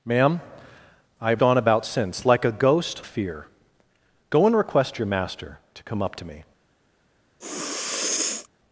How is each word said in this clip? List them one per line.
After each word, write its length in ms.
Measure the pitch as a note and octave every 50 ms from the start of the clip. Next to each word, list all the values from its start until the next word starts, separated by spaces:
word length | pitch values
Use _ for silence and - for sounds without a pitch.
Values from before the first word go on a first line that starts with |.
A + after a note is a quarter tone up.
| _
Ma'am, 380 | A2+ A#2+ B2 C3 C#3+ E3+ E3+ - - - - - - - - - - _ _ _ _ _ _
I 80 | A2+ A2+
have 80 | A#2 A2+
gone 180 | C3+ B2 B2+
about 300 | B2+ A2 A2+ A2 A2 A2
since, 400 | - - C3 G#2+ F2+ - - -
like 180 | B2+ B2 A#2 -
a 80 | A#2+
ghost 540 | A2 G#2+ C3+ C3 D3 E3+ E3 - - -
fear." 460 | - - - A#2+ G2+ F2+ D#2+ D2+ D2+ - _ _ _ _ _ _ _ _ _ _ _ _ _ _ _ _
"Go 160 | - D3 F#3
and 100 | A3 A#3
request 420 | A3 G3 - - C#3+ B2+ - - -
your 80 | A2+
master 540 | G2+ G2 F#2+ F#2 F2 - - F#2 D#2 D2+ - _ _ _
to 100 | - -
come 180 | - A#2 G2+
up 140 | G2 F2+ -
to 80 | - F#2
me." 220 | E2 D2+ D2+ D2+ _ _ _ _ _ _ _ _ _ _ _ _ _ _ _ _ _ _ _ - - - - - - - - - - - - - - - - - - - - - _ _ _ _ _